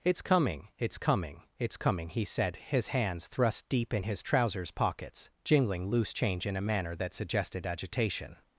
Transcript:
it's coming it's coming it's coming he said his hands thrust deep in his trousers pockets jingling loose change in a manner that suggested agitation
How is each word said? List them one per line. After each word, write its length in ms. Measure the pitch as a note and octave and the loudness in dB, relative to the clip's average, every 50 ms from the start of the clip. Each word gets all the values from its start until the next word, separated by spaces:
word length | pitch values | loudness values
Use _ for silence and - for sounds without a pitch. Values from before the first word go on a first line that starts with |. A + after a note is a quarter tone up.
| _ | _
it's 200 | F3+ F3 - - | 2 0 0 2
coming 460 | - F#3 F3+ D#3 G#2 D#2+ C#2+ - - _ _ | 4 4 6 6 4 0 -2 -8 -16 _ _
it's 180 | B2 A2 - | -4 -2 -2
coming 460 | - - - C3+ G2+ E2+ D2 D2 F2 - _ _ _ | 0 2 2 4 4 2 -2 -6 -14 -18 _ _ _
it's 180 | B2 A2+ - | -4 -4 -2
coming 320 | - - C3+ G2 F2 E2 E2 | 0 2 2 2 2 -2 -4
he 160 | - A#2 G#2 | -2 -2 -2
said 300 | - - - G#2 F2+ E2+ | 0 0 0 0 0 -2
his 320 | - - - D3+ B2+ - | -6 -6 0 0 0 0
hands 400 | - - B2+ A2+ G2 F2 E2+ - | 0 0 0 0 0 -2 -4 -8
thrust 420 | - - - B2 A2+ - - - _ | -6 0 2 2 2 2 -2 -4 _
deep 240 | C#3 B2 A#2 _ - | 0 0 0 _ -2
in 80 | G#2 | -2
his 220 | F2+ G#2+ G#2 - - | 0 0 -2 -2 -2
trousers 480 | - - C3 A#2+ A2 F#2 F#2+ F2 - | 2 2 2 2 2 0 -4 -6 -6
pockets 580 | - - B2 F#2+ - - - - _ - - - _ _ _ | -2 0 0 0 0 -4 -12 -12 _ -12 -12 -12 _ _ _
jingling 420 | - D#3 C#3+ C3 G#2 F#2+ F2 F2+ | 4 4 4 4 2 0 -2 0
loose 280 | G2 A2 A#2+ G#2+ - | 2 2 2 2 0
change 340 | - - B2+ G#2 F#2 F2+ - | -2 0 0 0 0 0 -2
in 100 | G#2 G2 | -2 -2
a 60 | F#2+ | -2
manner 340 | G2 G#2+ G#2+ G2+ F2+ E2+ E2+ | 0 0 0 0 -2 -4 -4
that 180 | E2+ F#2+ F2+ - | -4 -4 -4 -2
suggested 520 | - G#2+ E2+ - G#2+ F#2 - - F#2 F2+ | -4 -4 0 0 0 0 0 -6 -4 -4
agitation 720 | F#2 F2 - - F#2 - - A#2 G#2 - - - - - - _ _ _ | -4 -4 -4 -6 -4 -2 0 0 0 0 -4 -6 -10 -14 -20 _ _ _